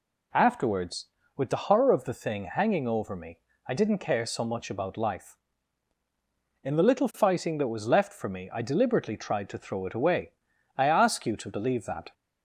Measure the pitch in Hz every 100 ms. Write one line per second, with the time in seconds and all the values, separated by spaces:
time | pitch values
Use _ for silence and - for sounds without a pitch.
0 | _ _ _ 139 233 - 120 95 87 -
1 | - _ _ - 131 135 - 208 269 165
2 | - 117 127 104 95 - 220 180 123 113
3 | 101 92 82 87 _ _ - 131 214 202
4 | - 123 113 - 117 117 - 101 95 107
5 | 110 92 - _ _ _ _ _ _ _
6 | _ _ _ _ _ _ 135 156 208 262
7 | 269 - 202 180 175 156 131 113 107 175
8 | 196 - 110 92 95 117 117 151 247 139
9 | - 107 - 104 101 110 - 101 92 113
10 | 156 156 85 _ _ _ _ - 135 170
11 | 226 - - 104 107 104 117 123 - 85
12 | - _ _ _